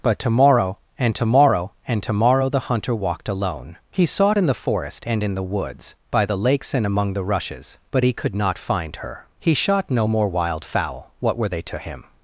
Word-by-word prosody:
"But 110 Hz, -4 st, +2 dB
tomorrow, 120 Hz, -5 st, +4 dB, 0.2 s
and 120 Hz, -5 st, +1 dB
tomorrow, 115 Hz, -5 st, +4 dB
and 115 Hz, -4 st, -1 dB
tomorrow 125 Hz, +6 st, +3 dB
the 135 Hz, -1 st, -1 dB
hunter 120 Hz, 0 st, -1 dB
walked 95 Hz, -2 st, -4 dB
alone. 95 Hz, -4 st, -4 dB
He 180 Hz, -3 st, +3 dB
sought 205 Hz, +5 st, +3 dB
in 190 Hz, -, +3 dB
the 135 Hz, -, 0 dB
forest -, -, -3 dB
and 115 Hz, -3 st, -1 dB
in 100 Hz, -2 st, -1 dB
the 95 Hz, 0 st, -4 dB
woods, 95 Hz, +1 st, -5 dB
by 105 Hz, -, +3 dB
the 100 Hz, -1 st, -2 dB
lakes 130 Hz, +8 st, +1 dB
and 120 Hz, -6 st, +1 dB
among 100 Hz, -1 st, 0 dB
the 100 Hz, -2 st, -3 dB
rushes, 100 Hz, -1 st, -4 dB
but 130 Hz, -2 st, +2 dB
he 125 Hz, 0 st, +4 dB
could 100 Hz, -, -4 dB
not 95 Hz, -3 st, 0 dB
find 80 Hz, -4 st, -3 dB
her. -, -, -11 dB
He 165 Hz, -, +3 dB
shot 195 Hz, 0 st, +2 dB
no 110 Hz, -3 st, +2 dB
more 110 Hz, -2 st, +1 dB
wild 85 Hz, -3 st, -2 dB
fowl; -, -, -4 dB
what -, -, 0 dB
were 110 Hz, -4 st, -1 dB
they 85 Hz, -2 st, -4 dB
to -, -, -6 dB
him? -, -, -11 dB
110 Hz, 210 wpm, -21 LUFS, 95-130 Hz, 0.2 s, tomorrow